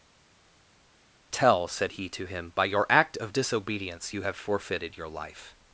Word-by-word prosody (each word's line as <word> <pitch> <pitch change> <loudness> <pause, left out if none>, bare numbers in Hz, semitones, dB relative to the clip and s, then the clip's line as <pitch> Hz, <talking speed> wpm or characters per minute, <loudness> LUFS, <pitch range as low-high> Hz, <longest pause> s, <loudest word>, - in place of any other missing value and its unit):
"Tell," 90 -1 +5
said - - -2
he 95 -1 -8
to 95 - -7
him, 90 -2 -8
"by 95 +3 +2
your 95 - +2
act 160 +1 +6
of 110 -3 -8
disobedience 105 -8 -2
you 100 -2 -5
have 95 -1 -3
forfeited 100 -1 -4
your 80 - -10
life. 75 -1 -12
95 Hz, 155 wpm, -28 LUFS, 85-105 Hz, -, act